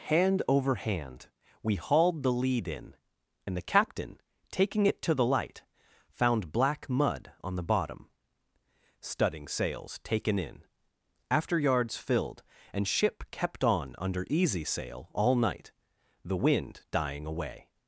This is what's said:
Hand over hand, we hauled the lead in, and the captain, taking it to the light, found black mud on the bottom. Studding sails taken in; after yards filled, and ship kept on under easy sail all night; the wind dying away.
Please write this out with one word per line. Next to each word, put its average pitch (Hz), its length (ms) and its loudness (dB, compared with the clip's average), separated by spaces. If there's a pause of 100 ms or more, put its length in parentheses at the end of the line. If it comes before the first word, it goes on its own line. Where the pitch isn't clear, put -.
Hand 185 440 2
over 135 260 4
hand, 73 520 -4 (360)
we 110 120 2
hauled 160 480 2
the 127 100 4
lead 123 340 0
in, 62 280 -8 (500)
and 95 100 -2
the 87 60 -2
captain, - 580 -2 (320)
taking 202 360 0
it - 160 -2
to 170 100 0
the 127 120 4
light, 117 380 -2 (460)
found 113 440 0
black 135 360 0
mud 127 440 0 (100)
on 92 140 -2
the 87 80 -4
bottom. 85 440 -2 (920)
Studding 78 480 -2
sails 69 500 -4
taken 104 400 0
in; 60 240 -6 (680)
after 160 300 2
yards 127 380 2
filled, 82 460 -2 (300)
and - 140 0
ship - 440 -2
kept - 340 -4
on 78 340 0
under 90 320 -2
easy 135 320 2
sail 64 500 -8
all 117 220 2
night; 117 380 -2 (500)
the 92 140 -2
wind 95 560 0
dying 76 340 -2
away. 73 420 -6 (180)